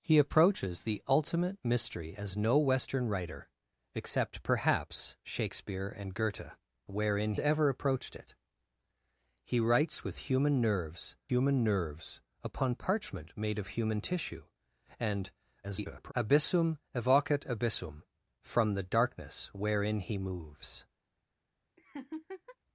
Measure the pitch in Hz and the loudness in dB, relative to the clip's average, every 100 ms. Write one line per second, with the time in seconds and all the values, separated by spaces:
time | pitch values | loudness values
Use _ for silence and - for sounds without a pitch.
0 | - 151 143 160 180 196 95 87 - 104 | 6 4 6 6 6 4 -4 -4 -4 -4
1 | - 139 147 165 175 196 120 120 - 90 | 2 2 2 -2 -2 -2 0 0 0 -4
2 | 80 101 101 98 107 135 139 135 - 135 | -8 -6 -4 0 4 4 4 0 0 -2
3 | 120 98 85 71 - _ _ _ _ 117 | 0 -2 -2 -8 -14 _ _ _ _ -6
4 | - 135 113 - - 123 156 104 73 - | -2 0 -2 -4 -2 0 2 0 -2 -8
5 | - - - - 110 - - 95 98 - | -8 -10 -10 -4 -4 -4 -6 -4 -4 -6
6 | 98 95 110 - 78 - _ _ - 98 | -8 -2 -2 -2 -12 -16 _ _ -8 -2
7 | 107 101 107 101 147 151 147 131 143 135 | 0 2 2 0 0 2 0 2 0 0
8 | - - - - _ _ _ _ _ _ | -4 -12 -16 -20 _ _ _ _ _ _
9 | _ _ _ _ - 120 113 120 165 - | _ _ _ _ -2 2 4 4 2 -2
10 | 104 - - 131 143 139 117 101 80 82 | -6 -8 0 2 4 4 2 2 -2 -8
11 | - - _ 123 135 135 113 98 80 78 | -12 -14 _ 2 2 2 2 2 0 -6
12 | - - _ _ - - 131 120 - 208 | -12 -16 _ _ -8 -2 -2 0 0 -2
13 | - 87 80 - 107 104 98 - 110 107 | -2 -8 -8 -4 -2 -2 -2 -2 0 0
14 | - 175 - - - _ _ _ _ - | -2 -4 -4 -8 -12 _ _ _ _ -4
15 | 110 101 95 _ _ _ 101 98 101 69 | -2 -2 -4 _ _ _ -8 -6 -6 -10
16 | - - 107 147 - 175 165 160 _ 127 | -6 -4 2 2 4 2 2 -2 _ -2
17 | 113 139 - 147 - 113 117 - 80 73 | 4 4 4 -2 0 0 0 0 -4 -10
18 | - _ _ _ - - 107 98 95 113 | -18 _ _ _ 0 2 2 0 2 2
19 | 123 - 71 - - 98 104 104 104 107 | 2 -2 -8 -8 -8 -4 0 2 0 -2
20 | 90 101 95 90 78 73 - - - _ | -2 -4 -2 -4 -8 -14 -14 -14 -18 _
21 | _ _ _ _ _ _ _ _ _ 294 | _ _ _ _ _ _ _ _ _ -16
22 | - 320 - 381 - 508 _ | -10 -12 -10 -16 -14 -20 _